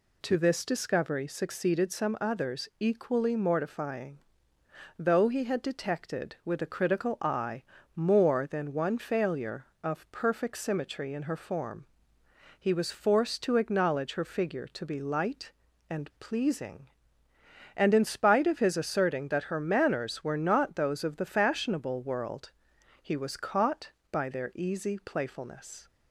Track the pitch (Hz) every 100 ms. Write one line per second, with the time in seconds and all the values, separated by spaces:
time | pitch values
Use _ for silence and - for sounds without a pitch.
0 | _ _ - 180 170 170 - 254 - 185
1 | 160 143 143 - 185 - 185 165 185 -
2 | 214 220 214 220 135 131 - _ 220 226
3 | - 240 233 233 185 170 - - 147 131
4 | 135 143 _ _ _ _ _ - - -
5 | 170 170 226 262 240 262 269 254 196 170
6 | - 131 - - - 170 156 - 180 196
7 | 240 226 151 135 117 120 _ - _ -
8 | 170 208 170 131 139 151 147 143 170 233
9 | - 226 202 156 113 120 - _ 165 156
10 | - - 226 226 240 - - 196 - -
11 | 139 147 151 160 - 175 123 107 - _
12 | _ _ _ _ - - 190 175 170 -
13 | 214 208 240 - - 233 220 196 180 143
14 | 135 - 165 - 175 135 123 - 156 143
15 | 139 147 196 277 - _ _ _ _ 156
16 | 147 _ - 226 269 - 107 - 139 _
17 | _ _ _ _ _ - - - 196 220
18 | 214 - 208 226 311 320 196 175 156 -
19 | 185 139 139 147 - 160 151 214 311 135
20 | 117 - 151 151 165 226 294 - 143 143
21 | 165 147 185 214 214 302 - 165 131 127
22 | 127 127 113 104 - _ _ _ _ _
23 | - 147 135 - - 196 233 311 - _
24 | _ 160 135 127 127 - 180 190 208 202
25 | - 160 135 - 120 - - - - _
26 | _